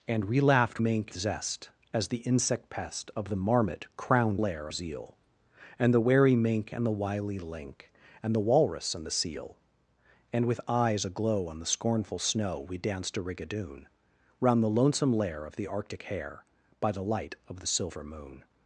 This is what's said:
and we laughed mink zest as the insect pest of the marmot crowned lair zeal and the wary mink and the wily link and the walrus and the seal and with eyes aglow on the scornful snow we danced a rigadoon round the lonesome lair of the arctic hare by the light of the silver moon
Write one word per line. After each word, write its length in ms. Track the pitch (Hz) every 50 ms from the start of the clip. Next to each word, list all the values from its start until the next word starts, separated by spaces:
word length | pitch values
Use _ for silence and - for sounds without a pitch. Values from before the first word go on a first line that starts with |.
| _
and 180 | - 113 110 101
we 160 | 98 120 139
laughed 400 | 139 139 135 127 120 110 -
mink 380 | - 113 113 113 110 104 -
zest 560 | - 90 98 107 87 - - - - - - - _ _ _ _
as 160 | - 117 98 -
the 100 | 120 117
insect 500 | 117 127 123 123 - - 127 113 - _
pest 420 | - - 92 - - - - - -
of 140 | 113 101 95
the 80 | 107
marmot 500 | 95 95 104 120 123 110 87 80 - - - _
crowned 440 | - - - 127 123 117 110 101
lair 320 | 90 107 101 82 78 76 76
zeal 440 | 78 - 90 82 73 62 57 - _ _ _ _ _ _ _ _ _ - - - -
and 160 | - 123 120 120
the 80 | 120
wary 340 | 113 123 131 135 139 135 127
mink 380 | 117 113 113 113 110 107 - 120
and 120 | 120 120
the 120 | 113 107
wily 400 | 101 104 98 101 104 104 101 101
link 540 | 98 87 80 82 80 71 67 - _ - _ _ _ - - - - -
and 120 | 107 113
the 40 | 113
walrus 560 | 101 110 123 156 156 101 80 71 - - -
and 100 | 87 78
the 60 | 80
seal 460 | - - - 90 73 67 64 - - _ _ _ _ _ _ _ _ _ _ _ _ _ _ _
and 140 | - 117 120
with 140 | 120 120 - -
eyes 360 | - 120 120 120 113 107 101 104
aglow 440 | 98 90 110 107 113 107 101 90
on 120 | 82 78 80
the 60 | 82
scornful 540 | - - - - 117 117 110 101 - 95 87
snow 460 | - - - 110 107 95 82 71 69
we 120 | 85 92
danced 400 | 90 92 107 98 95 95 - -
a 40 | 110
rigadoon 680 | 87 90 90 - 80 80 101 107 98 76 69 69 69 _ _ _ _ _ _ _ _ _ _ _
round 240 | 127 123 120 117 110
the 60 | 110
lonesome 440 | 107 117 131 143 143 - 147 135 117
lair 320 | 107 104 90 78 76 76
of 120 | 76 -
the 100 | - 104
arctic 360 | 92 95 101 104 - - - -
hare 420 | - 104 87 73 71 71 - _ _ _ _ _ _ _ _
by 140 | - 107 95
the 100 | 98 95
light 320 | 104 110 98 76 - - _ _ -
of 100 | 92 90
the 80 | -
silver 360 | - - - 101 82 - 78 73
moon 420 | 73 78 78 71 67 65 69 - _ _ _ _